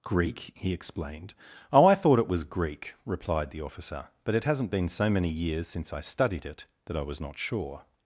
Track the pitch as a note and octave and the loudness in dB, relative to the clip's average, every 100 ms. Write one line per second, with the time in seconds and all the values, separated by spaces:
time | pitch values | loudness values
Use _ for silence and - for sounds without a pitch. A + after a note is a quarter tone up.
0 | - F2+ E2+ - - - F#2 F2+ - - | 2 2 2 -2 -16 -6 -4 -4 -6 -8
1 | D2 D#2 F#2 - - - - C#3 F3+ F#3+ | -8 -10 -14 -18 -20 -20 4 8 8 6
2 | D#3+ A#2+ - F2 D2 F#2 E2 D2 - - | 6 6 4 0 -2 -2 -2 -4 -14 -14
3 | - F#2 - D#2+ D2 D#2 D2 - - C#2+ | -8 -6 0 -2 -2 -6 -8 -8 -10 -10
4 | - _ - G#2+ C#3+ C#3+ G#2 F#2+ F2 - | -12 _ -2 0 0 -2 0 0 -2 2
5 | G#2+ G2 F2 D#2+ E2 D#2+ E2+ E2+ D2+ D2+ | 2 4 2 0 -2 -2 -4 -6 -6 -8
6 | - - B2+ E2+ C#2+ D2+ - _ - D#2+ | -8 0 0 0 -8 -12 -18 _ -6 -4
7 | C#2+ C#2+ C#2+ - - A2+ C#2+ C#2 - _ | -4 -6 -8 -8 -6 -4 -6 -10 -18 _